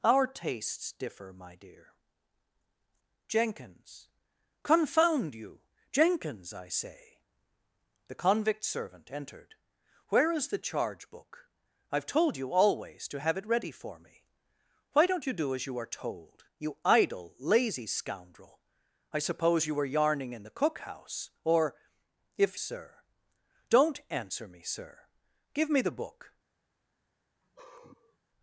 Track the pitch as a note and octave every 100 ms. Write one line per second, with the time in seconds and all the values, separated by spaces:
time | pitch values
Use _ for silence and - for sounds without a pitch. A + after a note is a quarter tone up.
0 | A3 C4+ C4 - E3+ A#2+ - - - -
1 | B2 - F#2+ F#2 F2+ F2+ F#2+ F2 - _
2 | _ _ _ _ _ _ _ _ _ _
3 | _ _ _ A3 A#3 - A2 F2 - -
4 | - _ _ _ _ _ - E4 D#4 -
5 | E4+ D4+ E3 A2+ G#2 D#2+ _ _ _ -
6 | E4+ F4 D#3 G#2 F2 G2 F#2 - G2+ D#2
7 | - _ _ _ _ _ _ _ _ _
8 | _ C3 F3+ G#3+ G#3 G#3 - C#3+ G2+ -
9 | - C#3 C#3 E2+ - - _ _ _ _
10 | _ G#3+ D#4+ E4 - G3+ - D#3 A#2 G2
11 | - F2 - - - _ _ _ _ D3
12 | - D4+ E4+ D3 C3 F3+ G#3 C3+ F2+ D2+
13 | - C#3 D3+ E3 G#3+ A#3 F3 - A2 E2
14 | E2 _ _ _ _ _ _ _ _ C#4+
15 | F4+ F#4 C4+ F3+ C#3+ C3 C#3+ B2 A2+ -
16 | A#2+ F#2 E2 _ _ _ D3+ - F3+ A#3
17 | D#3+ G2+ E2+ - C#3 A3+ A#3+ C3 A2 -
18 | - G2 F2 F2 F#2+ - _ _ _ _
19 | _ D3+ - - E3+ E3+ D3+ D3 C#3 D3
20 | D3+ D3 C3 A#2 G#2 - D#4 D#4 - E2
21 | - - - _ D#3+ E3 D#3 - _ _
22 | _ _ _ - G3 - - G#2+ D#2+ -
23 | _ _ _ _ _ _ _ A#3 D#4+ -
24 | _ D3 G2+ - G2+ F2 - - E2 -
25 | _ _ _ _ _ - D4+ C#4+ F#3 A#2+
26 | F#2+ _ - _ _ _ _ _ _ _
27 | _ _ _ _ _ - - - - -
28 | _ _ _ _